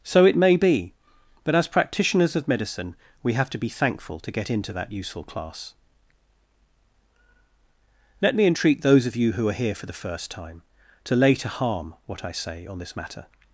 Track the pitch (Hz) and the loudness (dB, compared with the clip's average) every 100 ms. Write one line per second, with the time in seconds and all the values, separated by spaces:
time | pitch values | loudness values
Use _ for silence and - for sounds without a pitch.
0 | - 185 185 - 185 180 190 127 87 _ | 4 6 6 6 4 6 4 2 -2 _
1 | _ _ _ _ - 160 165 185 - - | _ _ _ _ 0 0 2 0 0 -2
2 | 196 190 170 165 147 117 107 - 90 - | 0 2 2 0 0 -2 -2 -6 -10 -12
3 | _ _ 120 117 - 107 113 - 135 - | _ _ -2 0 -2 -4 -6 -2 -2 -2
4 | - 80 - 110 104 113 98 90 90 101 | -10 -12 -8 -8 -4 -4 -4 -8 -8 -8
5 | 92 87 78 - 80 - - _ _ _ | -10 -12 -10 -10 -10 -14 -18 _ _ _
6 | _ _ _ _ _ _ _ _ _ _ | _ _ _ _ _ _ _ _ _ _
7 | _ _ _ _ _ _ _ _ _ _ | _ _ _ _ _ _ _ _ _ _
8 | _ _ - - 196 165 165 139 139 139 | _ _ 0 4 2 4 2 2 6 6
9 | 120 110 117 101 107 104 117 98 - - | 6 0 0 2 -2 -2 -4 -6 -10 -10
10 | 95 85 - - 82 82 _ _ _ _ | -10 -8 -10 -12 -14 -16 _ _ _ _
11 | - 123 135 131 117 - 123 95 80 - | -2 4 4 4 -2 -4 -2 -2 -6 -14
12 | - 95 90 - - 82 90 92 87 - | -14 -10 -10 -8 -10 -10 -12 -12 -10 -12
13 | 82 - - _ _ | -12 -14 -18 _ _